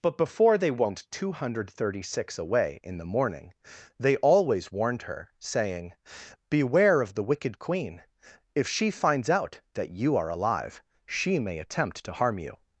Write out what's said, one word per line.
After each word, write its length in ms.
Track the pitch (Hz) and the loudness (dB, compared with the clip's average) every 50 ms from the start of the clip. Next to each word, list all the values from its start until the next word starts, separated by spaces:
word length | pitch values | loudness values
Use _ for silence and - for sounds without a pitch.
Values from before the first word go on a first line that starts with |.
But 160 | - 170 160 | 2 0 2
before 400 | - 165 - - - 220 226 220 | 2 0 0 4 6 6 6 6
they 140 | 196 185 156 | 6 4 2
went 340 | 127 120 120 104 98 - - _ | 4 2 2 0 0 -6 -12 _
two 200 | - - 190 196 | -8 -6 -6 -6
hundred 380 | 165 - 143 123 113 113 104 95 | -4 -4 -6 -4 -4 -4 -6 -8
thirty 460 | _ - 117 104 98 98 95 - - | _ -2 -2 -2 -2 -4 -8 -6 -6
six 240 | 123 110 - - - | -6 -6 -6 -6 -8
away 400 | 85 82 110 123 98 76 71 - | -4 0 2 2 2 0 -4 -10
in 160 | _ 87 92 | _ -10 -10
the 80 | 85 82 | -8 -8
morning, 480 | 87 98 123 139 113 82 71 - - - _ _ - - - - - _ - | -4 0 0 0 0 -2 -8 -14 -18 -20 _ _ -20 -20 -20 -20 -20 _ 0
they 160 | 120 135 135 | 2 2 2
always 540 | - - 143 170 202 190 139 113 92 - - | 4 6 6 6 6 6 4 0 0 -2 -6
warned 320 | 95 98 110 120 123 117 - | -4 -2 -2 -2 -2 -4 -8
her, 260 | - 76 - 78 _ _ | -10 -10 -10 -12 _ _
saying, 560 | _ - - - 123 107 98 90 87 87 87 - _ _ - - - - - - _ _ _ | _ -12 -4 -2 -2 -2 -2 -4 -6 -10 -12 -16 _ _ -20 -20 -18 -18 -20 -20 _ _ _
"Beware 520 | 151 151 139 123 127 175 208 202 180 143 | 0 2 2 4 4 6 6 6 6 4
of 120 | 120 98 95 | 2 0 -2
the 100 | 110 101 | -4 0
wicked 360 | 110 147 - - 131 98 _ | 0 -2 -2 -2 -6 -6 _
queen! 420 | - - 175 190 147 87 85 87 - _ _ _ _ - - _ _ _ _ | -6 -4 -4 -4 -4 -8 -10 -14 -20 _ _ _ _ -20 -20 _ _ _ _
If 120 | 147 131 | -2 -2
she 220 | - - - 220 214 | 0 -2 0 0 0
finds 400 | 185 - - 160 147 135 113 139 | 0 2 2 2 2 2 2 2
out 320 | 170 196 - - - - _ _ _ | 0 0 0 -4 -10 -20 _ _ _
that 160 | 110 90 - | -8 -8 -6
you 260 | 87 92 120 151 143 | -4 -2 0 2 2
are 140 | 104 80 80 | 2 0 0
alive, 500 | 85 85 95 113 110 78 55 53 - - _ _ _ _ _ | -2 -2 0 0 0 -2 -4 -8 -12 -16 _ _ _ _ _
she 320 | - - - - 180 190 | -8 -6 -4 -2 0 0
may 220 | 156 113 95 85 80 | 0 0 -2 -6 -8
attempt 440 | 78 _ - - 151 95 - - - | -8 _ -4 -4 -2 -4 -4 -12 -12
to 80 | - 85 | -12 -2
harm 260 | - 120 123 107 92 | 0 0 0 0 -2
you." 180 | 78 - - _ _ _ _ _ | -8 -10 -12 _ _ _ _ _